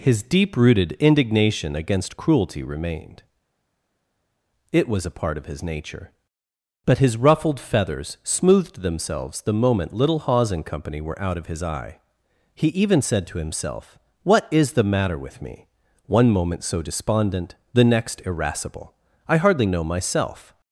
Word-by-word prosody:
His 120 -7 +2
deep 185 - +1
rooted 120 -9 +5
indignation 110 - +3
against 90 +5 -4
cruelty 145 - 0
remained; 80 +4 -9 1.5
it 170 -5 +3
was 95 -5 -3
a 80 - -9
part - - -4
of - - -10
his 70 -1 -12
nature. 80 -3 -9 0.7
But 125 - +4
his 130 -5 +3
ruffled 150 +1 +4
feathers - - -3
smoothed 185 - +3
themselves 85 -4 -5
the 110 - -2
moment 110 -7 +1
little 155 +4 +2
Hawes 120 -6 +1
and 80 -4 -6
Company 75 +1 -9
were 80 +4 -9
out 90 -2 -3
of 85 - -10
his 85 0 -9
eye. 75 -7 -8 0.5
He 155 - -1
even 190 -1 +3
said 100 -6 -1
to 90 - -9
himself, 80 -1 -7 0.3
"What - - +4
is 155 -5 +3
the 120 - +3
matter 95 -4 0
with 70 -1 -14
me? - - -15 0.4
one 120 +4 +5
moment 85 -4 -1
so - - -3
despondent, 100 -5 -2 0.2
the 120 0 +7
next 120 +1 +1
irascible. 80 -5 -6 0.3
I 165 - +4
hardly 165 - +4
know 90 -3 -1
myself. 90 +3 -3
105 Hz, 155 wpm, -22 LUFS, 85-135 Hz, 1.5 s, the